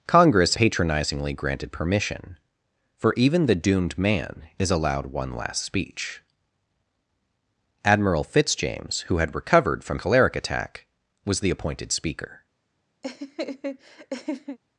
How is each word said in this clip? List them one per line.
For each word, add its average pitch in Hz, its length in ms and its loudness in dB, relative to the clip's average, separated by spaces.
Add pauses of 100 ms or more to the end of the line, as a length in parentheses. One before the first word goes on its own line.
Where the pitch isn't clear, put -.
Congress 135 480 6
patronizingly 76 760 0
granted 69 380 -6
permission, - 680 -4 (600)
for 113 200 2
even 143 280 4
the 113 100 4
doomed 90 420 0
man 92 460 -2 (160)
is 95 120 0
allowed 71 360 0
one 65 280 -6
last - 300 -8
speech. - 560 -6 (1600)
Admiral 101 400 4
Fitzjames, - 800 -2
who - 160 -2
had 80 180 0
recovered 85 480 2
from 73 160 -4
choleric 101 400 2
attack, - 500 -6 (400)
was 98 140 0
the 95 120 2
appointed 71 400 -6
speaker. - 500 -6 (2250)